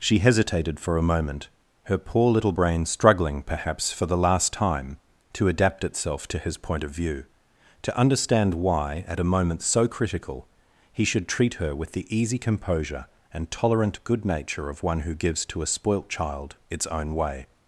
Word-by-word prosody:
She 110 - +5
hesitated 105 -9 +3
for 85 -2 -1
a 80 +1 +2
moment. 75 -4 -1 0.3
Her - - -1
poor 120 +1 +3
little 110 -3 +3
brain 85 -2 +1
struggling, 80 -6 +4
perhaps, - - -2
for - - -2
the 90 - 0
last 90 +1 +4
time, 75 -9 -2 0.3
to - - +2
adapt - - +2
itself - - -4
to - - -4
his - - -5
point 80 -1 -5
of 75 - -8
view 75 -3 -5 0.6
to - - -4
understand 125 -7 +4
why, 85 -2 -1
at 95 - -4
a 90 0 +1
moment 85 -3 +1
so 115 0 +4
critical, 115 - -5 0.4
he - - 0
should 85 - 0
treat 120 -1 +2
her 75 -6 -4
with 80 +1 -8
the 95 +4 -7
easy 115 +3 +1
composure 95 -9 -3 0.3
and 80 +1 -8
tolerant 110 -3 +1
good 120 -2 -1
nature 75 -5 -3
of 70 - -11
one 85 -3 -1
who 80 +1 -5
gives 80 0 -1
to - - -6
a - - -6
spoilt 100 -2 0
child 70 -3 -6
its - - -2
own 80 -1 -5
way. 70 -5 -4
85 Hz, 185 wpm, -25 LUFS, 80-105 Hz, 0.6 s, She